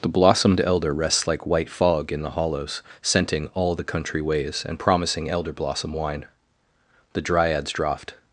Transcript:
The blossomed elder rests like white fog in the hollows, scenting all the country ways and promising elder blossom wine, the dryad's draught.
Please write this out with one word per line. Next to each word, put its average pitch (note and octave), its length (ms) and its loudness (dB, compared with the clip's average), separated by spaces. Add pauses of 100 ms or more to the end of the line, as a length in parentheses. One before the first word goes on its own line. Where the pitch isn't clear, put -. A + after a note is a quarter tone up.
The E2+ 80 -2
blossomed F#2 520 6
elder E2 320 0
rests D#2 340 -2
like D#2+ 180 -2
white E2 240 0
fog D#2+ 420 2
in D2+ 100 -4
the D2 100 -6
hollows, D2 500 -4 (200)
scenting E2 520 0
all F2 220 0
the D#2 80 -6
country - 380 -4
ways D2+ 460 -2
and E2 120 -6
promising E2+ 500 2
elder E2 240 -4
blossom D#2 400 -4
wine, D2+ 340 -4 (880)
the - 80 -2
dryad's D#2+ 500 0
draught. D2 420 -4 (200)